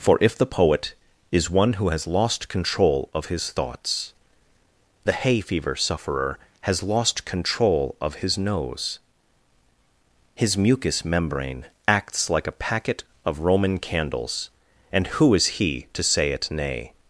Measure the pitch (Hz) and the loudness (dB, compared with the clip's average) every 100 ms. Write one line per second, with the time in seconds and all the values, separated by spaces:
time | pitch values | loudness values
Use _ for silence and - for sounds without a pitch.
0 | - 87 113 - 127 - 85 73 - - | 6 6 4 2 -2 4 4 4 -2 -14
1 | _ _ _ 90 82 90 110 98 98 80 | _ _ _ -2 2 2 2 2 -2 -2
2 | 85 90 117 - - 95 85 - 90 69 | -2 0 0 -2 -4 -4 -4 2 2 2
3 | - 78 - 85 - - 127 - - - | -2 -6 -4 -6 -4 -4 -4 -6 -8 -6
4 | - _ _ _ _ _ _ _ _ _ | -8 _ _ _ _ _ _ _ _ _
5 | - - 131 117 - 85 71 67 - 80 | -2 0 2 0 0 -4 -2 -4 -4 -4
6 | - 69 67 - - _ - 92 95 110 | -2 -2 -2 -6 -16 _ -4 -2 0 0
7 | 117 - - 92 85 - 113 78 67 - | 0 -4 -6 -4 -4 2 2 2 0 -4
8 | 78 - 95 98 98 95 65 65 - - | -6 -4 -4 -2 -2 -2 -4 -6 -8 -10
9 | _ _ _ _ _ _ _ _ _ _ | _ _ _ _ _ _ _ _ _ _
10 | _ _ _ - 110 98 101 131 82 - | _ _ _ 0 0 4 4 4 0 -4
11 | 80 85 80 71 65 65 - _ - 101 | 0 0 0 -2 -6 -8 -14 _ 0 0
12 | - - - 80 - - - 113 - - | 0 -6 0 -2 -2 -8 -4 -4 -4 -6
13 | - _ - 73 82 95 98 92 - 85 | -8 _ -6 0 2 4 2 0 -2 -2
14 | 76 62 60 - - _ _ _ _ 95 | -2 -4 -6 -8 -10 _ _ _ _ -2
15 | 87 - 131 95 - - 92 64 - - | 0 4 6 6 2 0 -2 -2 -10 -6
16 | - - 73 67 - 78 71 62 58 _ | -2 0 0 -2 -4 -4 -4 -6 -10 _